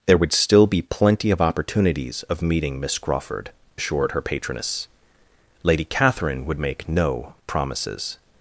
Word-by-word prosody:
There 95 -2 +8
would 85 -3 +1
still 105 0 +8
be 95 -4 0
plenty 105 +4 +2
of 95 -4 +2
opportunities 80 - 0
of 85 0 -5
meeting 80 -5 -1
Miss 70 0 -1
Crawford, - - -5 0.2
Assured - - -2
her - - -2
patroness. - - -4 0.8
Lady 80 -2 +2
Catherine 80 - +1
would 75 -1 -5
make 70 +1 -5
no 80 -7 -1
promises. 70 0 -4
80 Hz, 145 wpm, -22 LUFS, 70-95 Hz, 0.8 s, There